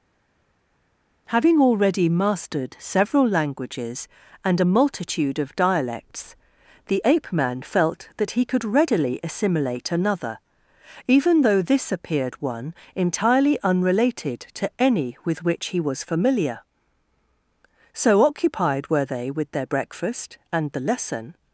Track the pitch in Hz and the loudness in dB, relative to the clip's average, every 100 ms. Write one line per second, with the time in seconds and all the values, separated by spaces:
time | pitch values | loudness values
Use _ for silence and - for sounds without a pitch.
0 | _ _ _ _ _ _ _ _ _ _ | _ _ _ _ _ _ _ _ _ _
1 | _ _ - 233 294 320 262 214 196 190 | _ _ -2 2 4 6 4 4 2 2
2 | 165 170 202 196 - 151 127 - - 190 | 2 2 0 -2 -4 -6 -6 -10 -2 0
3 | 202 285 254 185 147 135 123 - 117 127 | 2 2 2 0 -2 -6 -10 -8 -8 -10
4 | - _ - - 196 180 180 202 277 - | -14 _ -20 -6 -2 2 4 4 2 0
5 | 175 - 143 139 135 - 185 180 127 117 | -8 -2 -2 -2 -6 0 0 0 -2 -6
6 | _ - - - _ _ _ - - 196 | _ -18 -18 -20 _ _ _ -20 -4 0
7 | 233 320 - 165 127 127 - 196 160 - | 2 0 0 -2 0 -2 -2 2 2 0
8 | - - 202 240 247 254 220 247 330 190 | -18 -6 -4 -2 -2 -2 0 0 2 0
9 | 135 127 165 - 202 165 131 123 - 170 | 0 -4 -8 -4 0 0 0 -4 -4 -2
10 | 196 196 117 110 _ _ _ _ - - | -2 -2 -6 -10 _ _ _ _ -20 -12
11 | - 269 339 330 247 196 175 269 - 190 | 2 2 4 4 4 2 2 -2 0 -8
12 | - 151 127 - 139 117 135 - - - | -2 -2 -2 -4 -6 -6 -10 -12 -12 -2
13 | 180 - 220 262 277 294 190 185 185 185 | -2 0 2 4 2 2 2 2 2 2
14 | 247 - 147 120 - - 196 - 262 214 | 0 -2 -8 -8 -12 -8 -8 0 2 2
15 | 127 - - 160 170 165 - 180 151 131 | -2 -4 -4 -2 -2 -2 -4 -2 -2 -4
16 | - 165 233 254 143 113 _ _ _ _ | -4 0 2 2 -2 -4 _ _ _ _
17 | _ _ _ _ _ _ _ _ _ - | _ _ _ _ _ _ _ _ _ -2
18 | 240 202 294 294 339 - 156 135 143 151 | 4 6 4 2 -2 0 0 0 0 0
19 | 135 127 127 147 151 147 131 139 - - | 0 -4 -4 -4 -4 -4 -2 -4 -4 -6
20 | 180 240 - - _ 165 151 139 135 247 | -8 -8 -14 -20 _ -4 -2 -4 -4 -4
21 | - 120 117 - _ | -6 -10 -10 -20 _